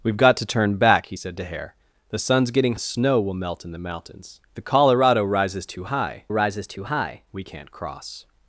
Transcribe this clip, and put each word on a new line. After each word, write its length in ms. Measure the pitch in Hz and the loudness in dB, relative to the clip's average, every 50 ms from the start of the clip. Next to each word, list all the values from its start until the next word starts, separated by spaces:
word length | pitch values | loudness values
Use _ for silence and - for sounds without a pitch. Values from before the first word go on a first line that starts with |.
| - | -2
"We've 140 | 117 107 | -2 2
got 200 | 104 131 127 120 | 6 6 6 6
to 80 | - 117 | 4 -2
turn 320 | - - 117 107 104 101 | -4 0 0 2 2 2
back," 300 | 95 113 113 104 87 - | 4 4 4 4 4 2
he 100 | - 95 | -6 -14
said 200 | 87 - 92 90 | -10 -10 -10 -8
to 60 | 92 90 | -8 -10
Hare. 300 | 85 85 73 73 - _ _ _ _ _ _ _ _ | -8 -8 -10 -10 -12 _ _ _ _ _ _ _ _
"The 80 | - | -8
sun's 340 | 107 - - 131 131 127 120 | -8 0 2 2 2 2 2
getting 240 | 120 135 127 123 113 | 2 2 2 2 -2
the 60 | 110 | -4
snow 420 | - - - 120 123 135 135 117 | -8 -8 -2 0 2 2 2 2
will 120 | 101 98 92 | 2 0 -4
melt 300 | 92 90 87 87 _ - | -4 -4 -6 -6 _ -10
in 60 | 87 | -12
the 80 | 82 82 | -12 -10
mountains. 600 | 87 87 87 85 _ - 80 - - - - _ _ _ _ | -8 -8 -8 -10 _ -16 -20 -20 -20 -20 -20 _ _ _ _
The 60 | - | -14
Colorado 640 | - - - 139 147 135 123 123 131 127 123 110 104 | -6 2 4 6 6 6 6 6 4 4 4 4 2
rises 420 | 98 101 98 98 95 95 98 87 | 2 2 0 0 0 -2 -8 -10
too 200 | - - - 90 | -10 -12 -12 -8
high 400 | 98 139 139 113 78 - 104 _ | -6 -4 -4 -4 -6 -8 -14 _
rises 400 | - 104 107 107 104 98 104 95 | -6 -2 0 0 0 -2 -6 -10
too 180 | - - 101 85 | -10 -12 -14 -8
high 380 | - 147 147 107 71 64 - _ _ | -6 -4 -4 -4 -6 -10 -16 _ _
we 120 | - 95 92 | -12 -12 -12
can't 260 | - - 76 71 71 | -12 -14 -16 -18 -18
cross." 540 | - - - 76 69 69 - - - - - _ _ _ _ | -14 -10 -10 -10 -10 -12 -16 -16 -18 -18 -20 _ _ _ _